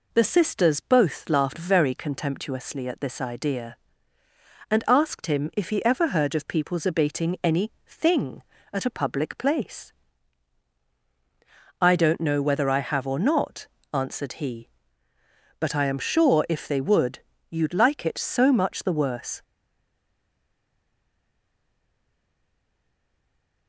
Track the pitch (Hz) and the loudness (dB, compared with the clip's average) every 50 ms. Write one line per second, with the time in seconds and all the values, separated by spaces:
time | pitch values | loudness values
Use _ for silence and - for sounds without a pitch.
0 | _ _ _ 233 220 - - 359 320 - - - 185 165 147 - _ _ - 254 | _ _ _ 0 0 4 4 2 2 2 2 2 2 2 2 0 _ _ 4 4
1 | 208 147 - - - - 156 143 139 131 - 160 165 180 196 180 156 131 127 - | 4 4 0 -6 -2 0 2 2 2 0 -2 -8 -2 2 4 4 4 2 0 -4
2 | - 156 139 - - 139 139 - - - 131 127 - - - 139 127 127 123 _ | -6 -6 -6 -4 -4 -6 -6 -6 -6 -6 -6 -8 -8 -8 -8 -8 -6 -6 -6 _
3 | - - - - 139 120 120 123 - 147 135 123 117 117 120 _ _ _ _ _ | -6 -6 -4 -6 -6 -6 -6 -4 -2 -2 -2 -2 -6 -10 -14 _ _ _ _ _
4 | _ _ _ _ _ _ _ _ _ _ - - - _ 220 226 - - 247 277 | _ _ _ _ _ _ _ _ _ _ -20 -20 -4 _ 0 0 4 4 4 4
5 | 311 - - - - - 151 139 143 156 _ - 180 - 214 - - 226 254 - | 4 2 -4 -10 -2 -2 0 0 0 -2 _ -4 -4 -2 -4 0 2 0 2 2
6 | 349 285 196 165 147 143 170 156 - - - 160 147 - 180 165 - 185 165 160 | 0 0 2 2 0 2 0 -4 -4 -2 -4 -4 -2 -2 -4 -2 -2 -2 0 2
7 | 151 147 - - 165 165 180 - - 165 160 170 208 220 _ _ _ _ - _ | 0 0 0 -2 -4 -4 -2 0 0 0 2 0 0 -4 _ _ _ _ -10 _
8 | - 330 359 277 156 131 - 139 _ _ _ _ _ _ - 196 - 247 _ - | 2 2 2 2 -2 -4 -8 -12 _ _ _ _ _ _ -8 -4 -4 -4 _ -2
9 | 151 123 - 139 151 - - - - 269 320 302 208 - - - - - _ _ | -4 -2 0 -2 -4 -4 -6 -2 -2 0 0 0 -4 -6 -10 -18 -18 -20 _ _
10 | _ _ _ _ _ _ _ _ _ _ _ _ _ _ _ _ _ _ _ _ | _ _ _ _ _ _ _ _ _ _ _ _ _ _ _ _ _ _ _ _
11 | _ _ _ _ _ _ _ _ _ _ - - - - _ _ 180 180 180 165 | _ _ _ _ _ _ _ _ _ _ -20 -20 -20 -20 _ _ 4 4 4 6
12 | 170 156 151 - 170 147 147 143 139 147 143 143 143 135 135 139 131 - 151 135 | 4 2 2 2 0 0 0 0 0 0 0 0 0 0 0 0 -2 -2 -4 -2
13 | 127 135 135 139 190 262 339 277 - - _ - - _ _ _ _ _ - 139 | -2 -2 -2 0 0 0 2 0 -2 -2 _ -18 -18 _ _ _ _ _ -4 -4
14 | 131 135 - - 147 131 - - 151 131 120 117 113 _ _ _ _ _ _ _ | -4 -4 -6 -8 -8 -8 -6 -6 -6 -6 -6 -8 -14 _ _ _ _ _ _ _
15 | _ _ _ _ _ _ _ _ _ _ _ _ 160 143 - 151 143 135 135 139 | _ _ _ _ _ _ _ _ _ _ _ _ -4 -2 0 0 0 0 -2 -2
16 | - - - 330 330 285 170 156 - - - - - - 147 135 135 170 208 175 | -4 -2 2 2 4 4 4 2 2 0 -4 -6 -4 -4 -4 -2 0 2 2 2
17 | 135 123 - - _ _ _ _ _ _ 165 165 160 147 175 185 226 269 294 - | 2 0 -4 -10 _ _ _ _ _ _ -2 -2 -2 0 2 2 2 2 2 0
18 | - 165 - - - - - - 254 285 269 214 180 - - - - 190 170 151 | -4 -6 -4 -4 -10 -6 0 2 4 4 4 2 2 0 -4 -4 -4 -2 0 0
19 | 143 131 123 120 - - - - _ _ _ _ _ _ _ _ _ _ _ _ | 0 -2 -2 -6 -8 -12 -14 -14 _ _ _ _ _ _ _ _ _ _ _ _
20 | _ _ _ _ _ _ _ _ _ _ _ _ _ _ _ _ _ _ _ _ | _ _ _ _ _ _ _ _ _ _ _ _ _ _ _ _ _ _ _ _
21 | _ _ _ _ _ _ _ _ _ _ _ _ _ _ _ _ _ _ _ _ | _ _ _ _ _ _ _ _ _ _ _ _ _ _ _ _ _ _ _ _
22 | _ _ _ _ _ _ _ _ _ _ _ _ _ _ _ _ _ _ _ _ | _ _ _ _ _ _ _ _ _ _ _ _ _ _ _ _ _ _ _ _
23 | _ _ _ _ _ _ _ _ _ _ _ _ _ | _ _ _ _ _ _ _ _ _ _ _ _ _